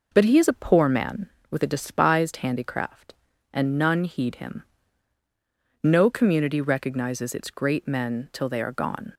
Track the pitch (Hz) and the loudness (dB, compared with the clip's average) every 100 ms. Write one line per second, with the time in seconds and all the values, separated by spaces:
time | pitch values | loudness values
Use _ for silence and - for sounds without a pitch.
0 | _ - 214 294 330 - - 175 143 127 | _ 4 6 4 4 0 2 4 4 0
1 | - - 190 _ _ 156 147 - - - | -2 -8 -12 _ _ -4 -4 -4 -6 2
2 | 156 160 165 - 131 123 123 - - _ | 4 4 0 -4 -4 -4 -6 -8 -8 _
3 | - _ _ _ _ - 139 139 160 165 | -20 _ _ _ _ -4 -2 0 0 0
4 | 175 - 123 - 62 - _ _ _ _ | -4 -4 -6 -6 -14 -14 _ _ _ _
5 | _ _ _ _ _ _ _ _ 151 170 | _ _ _ _ _ _ _ _ 2 4
6 | 214 - 226 160 147 147 143 135 135 131 | 4 4 2 2 0 -2 -2 -2 -2 -4
7 | 123 123 123 - - - 143 147 - 135 | -6 -6 -6 -8 -12 -4 -2 -2 -4 -4
8 | 120 120 135 - 131 120 113 131 78 - | -4 -6 -8 -8 -6 -4 -6 -6 -6 -6
9 | - | -12